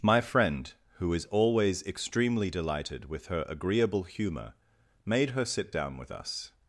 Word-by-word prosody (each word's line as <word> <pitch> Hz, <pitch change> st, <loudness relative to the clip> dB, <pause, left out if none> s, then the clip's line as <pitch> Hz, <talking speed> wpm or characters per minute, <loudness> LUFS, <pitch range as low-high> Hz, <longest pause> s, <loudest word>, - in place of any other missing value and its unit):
My 110 Hz, +2 st, +8 dB
friend, 115 Hz, -, +2 dB, 0.2 s
who 85 Hz, -2 st, -1 dB
is 85 Hz, -, -1 dB
always 105 Hz, -3 st, +3 dB
extremely 110 Hz, +3 st, 0 dB
delighted 80 Hz, -5 st, -4 dB
with -, -, -9 dB
her -, -, -2 dB
agreeable 100 Hz, +6 st, +1 dB
humour, 95 Hz, -2 st, -5 dB, 0.5 s
made 130 Hz, +6 st, +3 dB
her 130 Hz, -1 st, 0 dB
sit 120 Hz, -, -2 dB
down 70 Hz, -2 st, -3 dB
with 65 Hz, +1 st, -13 dB
us. -, -, -7 dB
100 Hz, 155 wpm, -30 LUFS, 85-115 Hz, 0.5 s, My